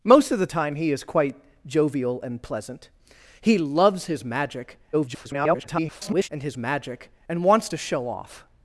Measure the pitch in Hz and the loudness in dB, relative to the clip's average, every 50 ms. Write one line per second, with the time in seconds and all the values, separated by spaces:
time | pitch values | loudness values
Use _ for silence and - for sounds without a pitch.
0 | _ 202 254 294 - - 269 202 185 - - 170 151 147 147 147 165 156 139 131 | _ 10 8 8 8 4 0 -2 -2 -2 -2 -4 -2 -2 -4 -2 -2 -2 -2 -2
1 | - - - 170 147 139 131 - _ _ _ _ _ 139 127 160 151 151 143 139 | -6 -2 0 0 0 0 -4 -10 _ _ _ _ _ -2 0 2 2 2 0 -2
2 | 123 123 123 127 - 127 120 117 - - 139 110 - - 123 156 - - _ _ | -4 -4 -4 -6 -8 -10 -10 -10 -10 -8 -8 -8 -8 -10 -16 -16 -18 -20 _ _
3 | _ _ - - - - - _ - 214 226 190 160 143 143 160 185 208 196 180 | _ _ -20 -20 -20 -20 -20 _ 2 2 2 2 2 0 2 6 6 6 4 2
4 | - - 160 135 - 123 117 135 147 - - 127 127 - - _ _ _ - 156 | -6 -6 -6 -6 -6 -6 -4 -4 -4 -4 -6 -12 -14 -14 -20 _ _ _ 0 0
5 | 147 123 - - - - 139 139 147 151 151 - - - 156 170 165 151 - - | 0 0 -6 -14 -12 -8 -4 -2 2 2 0 0 -2 -6 -4 -4 -4 -4 -8 -12
6 | - - 147 180 190 - 151 147 131 147 120 127 113 123 143 143 - 131 123 - | -8 -2 -2 -2 -2 -2 -6 -8 -8 -8 -6 -6 -4 -4 -4 -4 -4 -8 -14 -14
7 | - - _ _ _ - 170 175 175 185 208 220 220 - - 147 - - 175 143 | -16 -20 _ _ _ -6 -4 2 4 6 4 4 4 -2 -8 -8 -4 -4 -4 -4
8 | 123 123 107 98 95 - - - - _ _ _ | -4 -4 -8 -8 -10 -14 -18 -20 -20 _ _ _